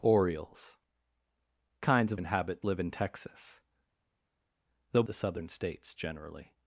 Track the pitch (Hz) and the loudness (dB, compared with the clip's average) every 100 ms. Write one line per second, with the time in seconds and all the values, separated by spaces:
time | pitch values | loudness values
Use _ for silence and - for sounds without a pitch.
0 | 113 107 90 80 82 - - - _ _ | 8 6 6 0 -8 -14 -20 -20 _ _
1 | _ _ _ _ _ _ _ _ - 123 | _ _ _ _ _ _ _ _ 4 4
2 | 107 101 87 98 87 87 101 92 87 - | 4 0 0 0 0 -4 -2 -2 -2 -2
3 | 101 - - - - - _ _ _ _ | -4 -4 -16 -16 -20 -20 _ _ _ _
4 | _ _ _ _ _ _ _ _ _ 123 | _ _ _ _ _ _ _ _ _ 2
5 | 113 - 101 85 82 - 90 78 - - | 2 -2 -4 -4 -10 -6 -6 -6 -14 -8
6 | 80 78 78 78 - _ | -8 -8 -12 -16 -18 _